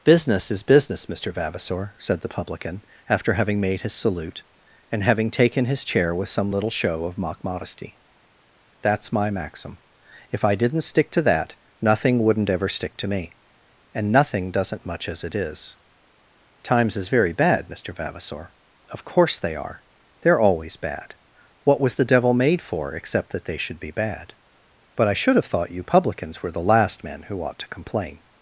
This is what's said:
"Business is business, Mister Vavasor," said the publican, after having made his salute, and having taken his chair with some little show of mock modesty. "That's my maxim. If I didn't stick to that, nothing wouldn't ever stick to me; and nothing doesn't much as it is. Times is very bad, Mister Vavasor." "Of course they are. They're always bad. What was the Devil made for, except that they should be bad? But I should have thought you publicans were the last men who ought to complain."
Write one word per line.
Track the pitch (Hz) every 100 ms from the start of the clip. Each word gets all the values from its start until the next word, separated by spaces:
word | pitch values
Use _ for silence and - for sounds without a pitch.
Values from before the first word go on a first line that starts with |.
"Business | - 165 139 98 -
is | 98
business, | - 143 - 92 -
Mister | 85 -
Vavasor," | 87 80 90 - 90 98 -
said | - 92
the | -
publican, | - - 85 - 95 _ - -
after | 101 -
having | 98 104 104
made | 98 95
his | 104
salute, | - 113 87 80 - _ _ _ _ _
and | 110
having | 101 110 113
taken | - 120 -
his | 120 139
chair | - 104 85
with | 87 95
some | - 101
little | 98 107
show | - 98 80
of | 85 90
mock | 85 82
modesty. | 95 90 82 - - _ _ _ _ _ _ _ _ _
"That's | 104 104 -
my | 110 104
maxim. | 98 78 - - - _ _ _ - -
If | 101
I | 104
didn't | 101 120 156
stick | - - 151
to | -
that, | 143 82 80 - _ _
nothing | 110 107 131 123
wouldn't | 110 107 101
ever | 90 95
stick | - - -
to | 98
me; | 98 82 _ _ _ _ _ _
and | - 104
nothing | 123 147 98 92
doesn't | 92 95 -
much | 95 85 -
as | 82
it | 82
is. | 104 82 76 - - _ _ _ _ _ _ _ _
Times | - 120 113
is | 104 92
very | 127 92
bad, | 85 165 127 82
Mister | 85 -
Vavasor." | 87 78 87 - 76 80 _ _ _ _
"Of | -
course | - - 170 -
they | 85 78
are. | - - _ _ _ _
They're | 165 147
always | 107 85 80 -
bad. | 80 73 - - _ _ _ _
What | - 139
was | 131
the | - 123
Devil | 127 123
made | 123 135 175
for, | - 85 71
except | 80 - 98 -
that | 90
they | - 78
should | - 78
be | 78
bad? | 78 107 78 78 _ _ _ _ _ _
But | - 107
I |
should | 98 -
have | 247 -
thought | 90 85
you | 87
publicans | 90 185 156 - 80 -
were | 87
the | 82 87
last | 113 98 -
men | 78 73
who | - 98
ought | 76 -
to | -
complain." | - 82 110 82 71 _ _